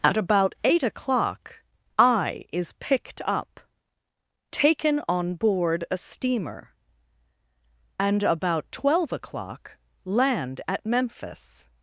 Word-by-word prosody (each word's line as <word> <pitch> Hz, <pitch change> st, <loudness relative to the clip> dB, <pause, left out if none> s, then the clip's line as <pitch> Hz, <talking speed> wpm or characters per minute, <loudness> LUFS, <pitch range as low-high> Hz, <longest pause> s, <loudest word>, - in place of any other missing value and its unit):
At 210 Hz, -, +5 dB
about 195 Hz, -2 st, +3 dB
eight 340 Hz, -, +5 dB
o'clock 255 Hz, +1 st, -2 dB, 0.4 s
I 235 Hz, -8 st, +4 dB
is 175 Hz, -1 st, -4 dB
picked 270 Hz, -2 st, -2 dB
up, -, -, -3 dB, 0.9 s
taken 300 Hz, 0 st, +3 dB
on 175 Hz, 0 st, 0 dB
board 170 Hz, -4 st, +1 dB
a 185 Hz, -, 0 dB
steamer 240 Hz, -, -4 dB, 1.3 s
and 200 Hz, +1 st, +2 dB
about 165 Hz, -3 st, 0 dB
twelve 310 Hz, +2 st, +1 dB
o'clock -, -, -9 dB, 0.3 s
land 200 Hz, -, 0 dB
at 195 Hz, +3 st, -3 dB
Memphis. 240 Hz, -, -4 dB
205 Hz, 100 wpm, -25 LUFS, 180-255 Hz, 1.3 s, At